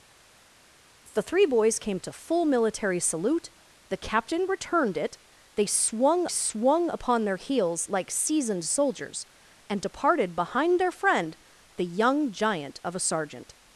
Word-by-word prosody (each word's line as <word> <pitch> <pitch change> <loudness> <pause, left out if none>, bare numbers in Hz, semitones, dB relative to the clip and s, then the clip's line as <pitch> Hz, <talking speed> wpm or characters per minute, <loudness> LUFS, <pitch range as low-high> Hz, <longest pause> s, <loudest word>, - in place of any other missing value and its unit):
The 215 - 0
three 360 - +4
boys 225 -3 +3
came 195 -5 -5
to - - -10
full 335 +1 -1
military 220 - +1
salute, 175 - 0 0.4
the 190 - -4
captain 330 - -1
returned 350 -3 0
it, - - -4 0.4
they 210 -1 +1
swung 285 - +3
swung 285 +9 +2
upon 240 -3 0
their 195 -2 -1
heels 175 -7 -1
like 190 -3 -3
seasoned 225 - 0
soldiers 275 - -1 0.4
and 205 -1 -3
departed 200 - +1
behind 265 - +1
their 365 -1 +2
friend, 335 - +1 0.4
the 180 - -1
young 245 - +1
giant 185 -8 -3
of 175 - -6
a 185 - -5
sergeant. 160 -4 -2
225 Hz, 140 wpm, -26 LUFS, 185-310 Hz, 0.4 s, three